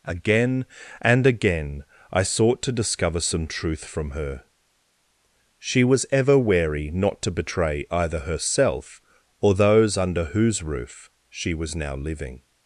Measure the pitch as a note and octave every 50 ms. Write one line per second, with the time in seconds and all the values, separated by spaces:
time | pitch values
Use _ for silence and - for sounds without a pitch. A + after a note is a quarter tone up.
0 | _ D#2+ F2 F2 _ G#2+ G#2+ A2+ A#2+ B2+ C3 C3 B2+ _ - - - - - -
1 | - A#2 A#2+ C3 B2+ C3+ A#2+ G#2+ - G2+ F2 D#2+ D2+ C#2+ D2 C#2+ - _ _ _
2 | _ _ - F#2 F#2 - - - A2 A2+ B2+ - - C#3 A#2+ A#2 A2 - - -
3 | - E2+ D#2+ F2 - - - E2+ D#2+ D#2 - - - E2 D#2 - - - - E2
4 | D2+ C#2+ C#2 D#2 D2+ C#2 C2+ C2+ _ _ _ _ _ _ _ _ _ _ _ _
5 | _ _ _ _ _ _ _ _ _ _ _ _ - - - B2+ B2 B2 C3+ B2
6 | - - C#3 C#3 C3 C#3 C#3 C#3 B2 G#2+ F#2+ F2 E2 D#2 D2+ D2 D2+ D2 D#2+ F#2
7 | G2 G2 - _ - G2+ E2+ - D#2+ - - G2 E2+ D#2 D2+ D2 - _ F2 F2
8 | F2 D#2+ E2 D2+ C2+ F2 D#2+ D2+ - - - - C3+ G#2+ C2+ B1+ - - - _
9 | _ _ _ _ _ _ _ _ - G#2 G2 F#2+ G#2 G#2 G#2+ A2 A2+ G#2+ F#2+ G2
10 | F#2 F#2 E2+ F2 E2 D2+ - G#2+ A2+ A#2 G#2 - E2+ D#2 D2 B1 A#1+ - - -
11 | - _ _ _ _ _ - - - F#2+ E2 D#2 E2 D2+ D#2 E2+ D2+ C#2+ C#2 C#2
12 | C#2+ D#2 D#2+ D2+ D2 B1+ B1+ B1+ _ _ _ _ _